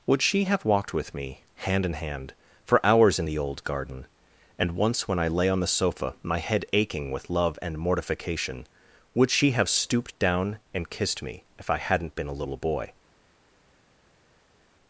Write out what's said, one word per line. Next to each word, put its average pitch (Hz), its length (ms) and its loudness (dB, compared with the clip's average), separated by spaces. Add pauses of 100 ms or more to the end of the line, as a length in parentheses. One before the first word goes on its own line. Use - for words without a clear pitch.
Would 135 160 4
she 196 220 2
have 190 200 0
walked 101 300 2
with 76 180 -2
me, 69 300 -8 (140)
hand 95 280 0
in 87 80 0
hand, 73 400 -6 (300)
for - 200 -2
hours 110 360 6
in 85 80 -2
the 78 120 -2
old 69 280 -4
garden, 67 400 -6 (520)
and 90 140 0
once 104 380 0
when 90 100 2
I 82 80 2
lay 90 220 2
on 95 100 2
the 87 80 0
sofa, 85 540 -2
my 85 160 -2
head 98 340 -2
aching 90 400 0
with - 180 -8
love 87 320 0
and 80 160 -4
mortification, 80 880 -2 (480)
would 123 160 4
she 143 220 4
have 117 160 2
stooped - 500 -2
down 95 420 0 (140)
and 85 140 -4
kissed - 340 -4
me 60 220 -10 (140)
if - 120 -8
I 80 60 2
hadn't 85 400 0
been 73 120 -4
a 71 100 -6
little 67 200 -4
boy? 73 360 -2 (2000)